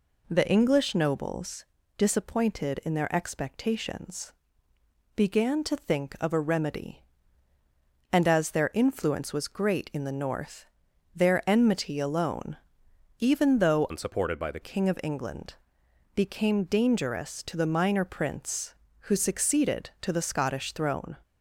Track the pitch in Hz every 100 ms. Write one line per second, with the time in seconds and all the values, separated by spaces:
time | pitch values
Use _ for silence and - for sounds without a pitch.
0 | _ _ _ 180 - 202 240 277 - 175
1 | 151 139 - - 180 - - _ _ -
2 | 202 214 - 226 226 - 143 139 160 156
3 | 147 175 - - 135 - 226 220 - -
4 | - - - _ _ _ _ _ _ _
5 | _ - 202 214 233 302 302 294 - 147
6 | 143 - 143 160 151 165 151 - - -
7 | _ _ _ _ _ _ _ _ _ _
8 | _ 180 170 160 156 160 151 208 262 -
9 | 160 151 170 147 - - 208 175 - 147
10 | 139 139 139 - - - - _ _ _
11 | _ 170 180 185 - 220 240 185 - 143
12 | 143 160 160 - - 156 _ _ _ _
13 | _ _ 240 294 285 254 175 156 147 80
14 | 101 - 85 78 80 76 - 202 190 180
15 | 151 143 113 - - - _ _ _ _
16 | _ - 190 - 214 208 180 208 247 233
17 | 131 101 110 - - 165 160 160 190 202
18 | 185 - 147 151 - - - _ _ _
19 | - 196 - - - 294 247 - - _
20 | - 170 - - 135 135 - - 151 135
21 | - 156 _ _